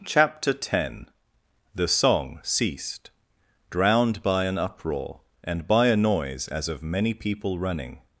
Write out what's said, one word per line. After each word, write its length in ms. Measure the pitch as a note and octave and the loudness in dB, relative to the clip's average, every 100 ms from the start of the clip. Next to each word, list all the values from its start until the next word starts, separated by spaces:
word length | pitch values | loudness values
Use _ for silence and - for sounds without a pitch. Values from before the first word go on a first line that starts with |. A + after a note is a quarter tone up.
CHAPTER 500 | - D3+ D3+ - - | 0 2 2 2 -2
ten 560 | C3 - F#2 C#2+ A1+ - _ _ _ _ _ _ | -2 -2 -2 -2 -8 -18 _ _ _ _ _ _
The 120 | F#2 F2 | -4 -2
song 520 | - C3+ F#2 C2 D#2 | 2 4 2 0 -10
ceased, 680 | - - A2+ C2+ - - - _ _ _ _ _ _ | -6 -2 -2 -4 -12 -14 -18 _ _ _ _ _ _
drowned 540 | F2 G2 A2+ A#2+ G2+ | 2 4 4 2 0
by 220 | G2+ F#2+ | 0 0
an 120 | F#2+ F#2+ | 0 -2
uproar 640 | F#2 - D#2+ C#2+ C2+ - _ _ | -4 -4 -4 -4 -6 -12 _ _
and 240 | - E2+ D#2+ | -6 -6 2
by 220 | A2 B2 | 4 6
a 80 | G#2+ | 4
noise 500 | G#2+ F#2 C#2 C2+ - | 4 2 0 -6 -6
as 200 | D#2 D#2 | -4 -4
of 140 | D2 | -6
many 320 | D#2+ F#2 A2 | -4 -2 -2
people 460 | A2 G#2+ G2+ G2 F2+ | -2 -4 -2 -4 -2
running. 420 | F#2 E2 B1 - _ _ | -2 -4 -8 -14 _ _